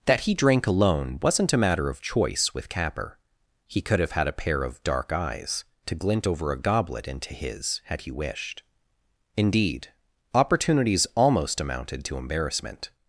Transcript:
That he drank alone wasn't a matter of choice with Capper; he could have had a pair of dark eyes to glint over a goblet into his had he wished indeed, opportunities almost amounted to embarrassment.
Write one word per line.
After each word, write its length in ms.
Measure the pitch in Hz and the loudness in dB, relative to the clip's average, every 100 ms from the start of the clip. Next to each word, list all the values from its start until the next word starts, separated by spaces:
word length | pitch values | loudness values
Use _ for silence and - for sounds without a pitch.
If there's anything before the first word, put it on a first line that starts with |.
That 160 | - 123 | 4 2
he 120 | - | 2
drank 340 | 196 139 131 110 | 2 4 4 4
alone 520 | 92 101 76 65 67 | 4 4 4 -2 0
wasn't 320 | 151 - 190 | 0 2 2
a 40 | 131 | 2
matter 320 | 101 80 69 | 2 2 -2
of 120 | 65 | -6
choice 520 | - 120 69 - - | -4 0 0 0 -2
with 160 | 65 - | -4 -8
Capper; 500 | - 80 - - - _ _ _ _ _ | -6 -6 -6 -10 -12 _ _ _ _ _
he 140 | 101 | -6
could 180 | - 101 | 0 2
have 120 | 82 | 2
had 160 | - 71 | 0 -2
a 60 | |
pair 300 | - - 73 | -2 -2 -2
of 200 | 65 - | -2 -4
dark 300 | - 65 - | -2 -2 -2
eyes 500 | 80 80 - - - - _ | -4 -4 -6 -6 -8 -8 _
to 100 | - | -8
glint 320 | 80 95 107 104 | -2 0 0 0
over 260 | 80 76 | -2 -2
a 60 | 67 | -2
goblet 480 | 98 113 85 60 - | 0 0 0 -6 -8
into 260 | 65 - | -8 -10
his 480 | - 65 - - - - | -8 -8 -6 -6 -6 -6
had 160 | 78 | -8
he 100 | - | -6
wished 520 | 64 73 - - - _ _ _ _ _ _ _ - | -6 -6 -6 -10 -12 _ _ _ _ _ _ _ 2
indeed, 520 | 104 104 98 62 - _ _ _ _ | 4 4 2 -2 -12 _ _ _ _
opportunities 720 | 123 139 170 - 151 117 95 - - | 2 4 2 4 4 4 2 2 4
almost 460 | 135 110 71 - | 4 4 2 -4
amounted 420 | 71 62 64 67 | -4 -4 -6 -8
to 140 | 69 65 | -6 -8
embarrassment. 720 | 64 78 76 - - - - _ | -4 -2 -2 -4 -8 -12 -16 _